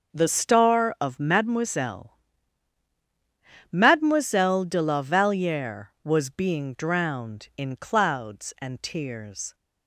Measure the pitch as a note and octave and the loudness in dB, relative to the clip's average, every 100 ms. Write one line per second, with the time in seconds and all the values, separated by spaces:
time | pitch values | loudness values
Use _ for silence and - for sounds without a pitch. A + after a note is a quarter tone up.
0 | _ D3+ D#3+ - - A3+ A#3 A#3 A3+ - | _ 0 0 0 4 6 6 4 0 -2
1 | C#3 B2+ D3 F#3+ A3 A#3 A#3 D#3 B2+ F#2+ | -6 -2 2 2 2 -2 -2 -4 -4 -6
2 | A2 _ _ _ _ _ _ _ _ _ | -16 _ _ _ _ _ _ _ _ _
3 | _ _ _ _ _ - _ E3+ A#3+ D#4+ | _ _ _ _ _ -20 _ 4 6 6
4 | D#4 D4+ C#4 G3+ F#3 F#3+ F3+ F3 D#3 C#3+ | 4 2 2 2 2 2 0 -2 0 -2
5 | C3+ F3+ G3+ G3 F3 D3+ B2+ G#2 G#2 _ | 2 2 4 2 -2 -2 -6 -8 -14 _
6 | D3+ D#3 C3+ - F#3 D#3 C#3 B2 D#3+ F3 | 0 0 0 -4 -2 -2 -6 -6 -4 -2
7 | E3+ C3+ A2+ G#2 - - C3+ B2+ - A3 | -2 -4 -8 -12 -14 -8 -8 -8 -2 2
8 | F#3 C3+ A2 G2+ - - C3 B2 - E3+ | 2 0 -8 -12 -16 -12 -12 -10 -8 -8
9 | C#3 A2+ G#2 G2 - _ _ _ | -8 -10 -12 -12 -12 _ _ _